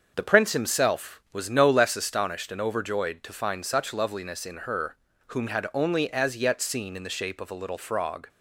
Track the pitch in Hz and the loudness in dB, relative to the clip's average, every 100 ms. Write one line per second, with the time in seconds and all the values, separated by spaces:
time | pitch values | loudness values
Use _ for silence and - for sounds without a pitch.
0 | _ - - 208 214 147 107 - 123 80 | _ -6 6 6 8 0 0 4 4 2
1 | - - _ 98 98 127 143 127 117 104 | -6 -18 _ -8 0 6 8 8 4 2
2 | - 110 98 85 - 95 110 113 98 104 | -2 -2 -2 -4 -8 -4 -2 -2 -2 -2
3 | 87 82 - 95 107 95 87 135 - 107 | -2 -6 -14 -6 -4 -4 -2 -2 -2 -2
4 | 107 101 90 85 92 85 - 101 78 - | -2 -2 -8 -10 -10 -10 -6 -4 -4 -10
5 | _ _ - 131 117 110 98 139 160 170 | _ _ -6 -4 -2 -4 -4 -2 0 0
6 | 147 127 135 120 123 123 - 127 98 92 | 0 0 -2 2 0 0 -2 -4 -6 -8
7 | 92 - 95 95 95 92 92 90 - 110 | -8 -6 -6 -8 -10 -8 -8 -8 -2 -2
8 | 82 85 - _ | -2 -6 -14 _